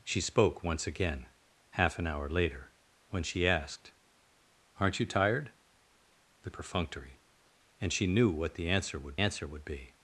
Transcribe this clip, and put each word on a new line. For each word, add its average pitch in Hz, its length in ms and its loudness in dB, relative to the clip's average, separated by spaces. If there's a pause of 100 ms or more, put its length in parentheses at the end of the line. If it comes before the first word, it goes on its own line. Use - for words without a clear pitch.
She - 180 -2
spoke - 420 4
once 82 240 -2
again, 76 400 -4 (440)
half - 280 2
an 85 80 -2
hour 73 220 -4
later, 78 440 0 (360)
when 92 140 -2
she 87 240 0
asked, 80 440 -2 (880)
"Aren't 95 200 0
you 120 60 2
tired?" 107 460 2 (920)
The - 80 -10
perfunctory, - 720 -6 (600)
and 90 140 -2
she 98 140 2
knew 104 240 6
what 80 240 -4
the 85 160 -4
answer 92 280 0
would 67 220 -10
answer 98 260 0
would 73 180 -12
be. 71 300 -10 (100)